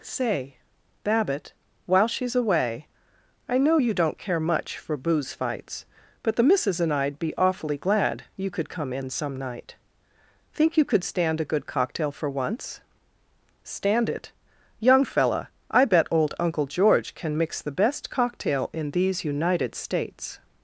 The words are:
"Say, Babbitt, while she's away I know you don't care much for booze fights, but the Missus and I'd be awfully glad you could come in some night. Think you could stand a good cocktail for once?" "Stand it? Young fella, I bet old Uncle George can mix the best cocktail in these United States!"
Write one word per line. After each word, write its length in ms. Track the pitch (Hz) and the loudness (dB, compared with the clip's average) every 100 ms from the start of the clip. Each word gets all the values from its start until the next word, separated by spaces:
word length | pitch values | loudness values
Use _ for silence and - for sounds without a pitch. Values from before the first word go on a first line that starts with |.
"Say, 520 | - - 240 160 135 _ _ _ _ _ | -10 -4 0 0 -4 _ _ _ _ _
Babbitt, 500 | 202 226 160 143 - _ _ _ | 0 0 0 -4 -6 _ _ _
while 220 | - 185 226 | 2 4 4
she's 280 | - 247 | 0 -2
away 520 | 247 226 170 123 117 - _ _ _ _ _ - | 0 2 2 2 -2 -10 _ _ _ _ _ -2
I 120 | 254 | 2
know 180 | 285 320 | 4 4
you 160 | 240 | 2
don't 260 | 185 160 - | 2 0 -2
care 220 | - 170 | -4 -2
much 380 | 160 160 - - | 0 0 -2 -14
for 180 | - 147 | -6 -4
booze 380 | 151 156 131 | 0 0 -2
fights, 500 | - 123 117 - - - _ _ _ | -6 -4 -4 -10 -16 -16 _ _ _
but 140 | - 220 | -2 2
the 60 | |
Missus 380 | 247 381 - 175 | 4 4 2 0
and 100 | 165 | 0
I'd 300 | 143 139 143 | 2 -2 -2
be 160 | 160 - | -4 2
awfully 400 | 185 185 151 147 | 0 0 -4 -2
glad 480 | 185 208 131 135 - | 0 2 0 -2 -10
you 160 | - 190 | -6 -4
could 200 | 185 143 | -4 -6
come 240 | 175 135 | -4 -4
in 160 | 131 135 | -4 -6
some 260 | - 147 135 | -6 -6 -4
night. 400 | 135 120 - - _ _ _ _ _ _ _ | -6 -8 -14 -20 _ _ _ _ _ _ _
Think 240 | - 320 - | 0 2 4
you 80 | 294 | 2
could 180 | 202 | 0
stand 380 | - - 165 160 | 0 -2 0 0
a 80 | 151 | -2
good 160 | 151 - | -2 -2
cocktail 460 | 143 127 - 147 | -2 -2 -2 -4
for 180 | - 147 | -2 -4
once?" 500 | 135 131 226 - - _ _ _ _ _ _ _ _ | -2 -2 -4 -8 -16 _ _ _ _ _ _ _ _
"Stand 460 | - - 196 226 202 | -16 -4 0 2 0
it? 240 | 143 - _ _ _ _ _ | -4 -8 _ _ _ _ _
Young 260 | 220 262 | 4 4
fella, 460 | 277 - 127 92 - _ _ | 4 2 2 0 -4 _ _
I 140 | 247 | 2
bet 240 | 254 175 - | 6 4 4
old 240 | 165 151 - | 2 0 0
Uncle 260 | 170 156 139 | -2 -2 -4
George 480 | - 208 135 - | 2 4 4 0
can 220 | - 160 151 | -8 -4 -2
mix 240 | 160 - | -2 -4
the 180 | - 139 | -6 0
best 320 | 220 - - | 0 0 -6
cocktail 600 | - 240 - 165 139 127 | -2 -2 -2 -2 -2 -2
in 200 | 160 151 | -4 -2
these 340 | 175 190 180 151 | 0 0 0 -2
United 500 | 143 170 180 127 - | 0 0 0 -2 -4
States!" 640 | - 175 123 - - - _ _ | -4 -4 -4 -8 -14 -14 _ _